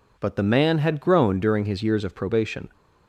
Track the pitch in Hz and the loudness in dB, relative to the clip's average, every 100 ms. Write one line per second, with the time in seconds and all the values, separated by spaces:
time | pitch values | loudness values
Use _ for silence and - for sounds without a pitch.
0 | _ _ 104 - 101 123 156 160 160 156 | _ _ -6 -2 2 2 2 2 0 -2
1 | - 180 113 95 107 107 101 98 110 107 | 2 4 4 2 0 0 -2 -2 -2 -2
2 | 95 - 95 113 107 - - _ _ _ | -4 -8 -2 -2 -2 -8 -14 _ _ _